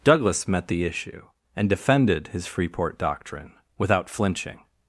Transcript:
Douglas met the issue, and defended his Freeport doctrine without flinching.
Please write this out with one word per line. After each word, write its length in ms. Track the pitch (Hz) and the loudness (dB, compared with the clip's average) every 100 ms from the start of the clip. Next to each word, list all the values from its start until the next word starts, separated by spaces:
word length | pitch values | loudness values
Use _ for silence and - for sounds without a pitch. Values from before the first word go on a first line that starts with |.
Douglas 440 | - 156 107 85 - | 6 4 4 0 -2
met 200 | 92 - | -2 0
the 160 | 87 | -2
issue, 420 | 85 - - - - _ _ | -2 -4 -12 -16 -20 _ _
and 140 | - 104 | -2 0
defended 600 | 98 - 139 117 80 73 | 2 4 4 4 0 -2
his 180 | 90 - | -8 -6
Freeport 500 | - 87 - 85 - | -4 -4 -2 -4 -2
doctrine 560 | 80 73 - 71 71 - _ - | -4 -4 -10 -14 -14 -20 _ -4
without 300 | 98 95 - | 2 2 2
flinching. 520 | - 101 87 - 58 _ _ | 0 0 0 -8 -14 _ _